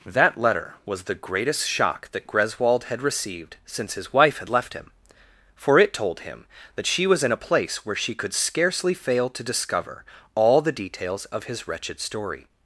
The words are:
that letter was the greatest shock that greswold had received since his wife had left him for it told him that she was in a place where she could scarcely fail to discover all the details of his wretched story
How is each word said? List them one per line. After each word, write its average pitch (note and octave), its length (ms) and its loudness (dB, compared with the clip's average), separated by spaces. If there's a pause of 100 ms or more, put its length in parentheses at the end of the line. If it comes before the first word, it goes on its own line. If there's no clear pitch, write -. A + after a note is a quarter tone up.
that A#2 340 2
letter A2 460 0
was F#2+ 180 -6
the - 260 -6
greatest A2 380 -2
shock - 440 0
that - 140 -8
greswold A#2 600 2
had A#2+ 180 -6
received F#2+ 640 -6
since - 280 -8
his - 180 -8
wife C#3+ 280 6
had E2+ 100 -12
left B2 240 0
him - 180 -12 (640)
for C#3+ 220 4
it G3+ 160 4
told F#2 280 -4
him A#1+ 240 -14 (300)
that - 120 -4
she - 180 0
was F#3 180 4
in B2 80 2
a A2 60 2
place - 480 -2
where G#2 100 -4
she - 200 -4
could G2 180 -6
scarcely F3+ 600 0
fail B2 340 0
to - 140 -10
discover - 600 -4 (300)
all A#2 280 6
the D#3 100 0
details F#2+ 540 -6
of A2 180 -8
his - 240 -10
wretched E2 320 -8
story F2 480 -8 (180)